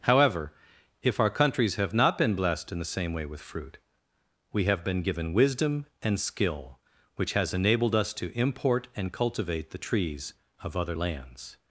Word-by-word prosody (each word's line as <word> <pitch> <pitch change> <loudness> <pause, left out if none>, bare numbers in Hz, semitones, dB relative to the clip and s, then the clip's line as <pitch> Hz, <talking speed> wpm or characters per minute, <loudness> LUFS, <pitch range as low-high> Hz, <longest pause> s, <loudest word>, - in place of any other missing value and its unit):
However, 120 - +5 0.5
if - - +1
our - - +5
countries 130 -8 +3
have 100 0 -1
not 120 +2 +5
been 105 - +3
blessed 90 -3 -1
in 85 - -5
the 85 - -4
same 85 +1 -3
way 80 -2 -4
with 75 0 -11
fruit, - - -11 0.7
we 100 -3 0
have 100 -4 +1
been 95 -2 -1
given 80 -1 -2
wisdom 140 - +3
and 105 -3 0
skill, 70 - -2 0.4
which - - -1
has - - +1
enabled 110 +5 +3
us 110 0 +2
to - - -6
import 125 0 +1
and 95 -3 -4
cultivate 100 -9 -2
the - - -9
trees 75 -9 -2 0.3
of - - -7
other 85 -2 -2
lands." 75 -8 -6
95 Hz, 175 wpm, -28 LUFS, 85-120 Hz, 0.7 s, However